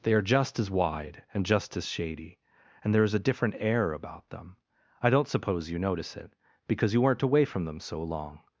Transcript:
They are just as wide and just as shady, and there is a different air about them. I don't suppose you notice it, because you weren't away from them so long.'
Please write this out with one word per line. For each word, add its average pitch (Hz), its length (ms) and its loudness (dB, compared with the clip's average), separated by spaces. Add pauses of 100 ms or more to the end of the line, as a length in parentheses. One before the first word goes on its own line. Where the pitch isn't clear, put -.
They 113 100 2
are 107 80 4
just 127 380 2
as 101 100 -2
wide 78 540 -2 (100)
and 98 120 -2
just 104 300 2
as 87 120 -4
shady, 82 500 -8 (460)
and 107 100 2
there 110 100 6
is 104 100 2
a 107 60 2
different 120 380 0
air 110 360 0
about 80 360 -12
them. 90 280 -14 (440)
I 120 80 4
don't 139 180 4
suppose 87 440 -2
you 85 80 -2
notice 90 360 -2
it, 80 180 -14 (340)
because 107 260 2
you 117 80 4
weren't 127 220 2
away 143 220 4
from 92 200 -4
them 78 140 -8
so 80 240 -8
long.' 78 380 -6 (180)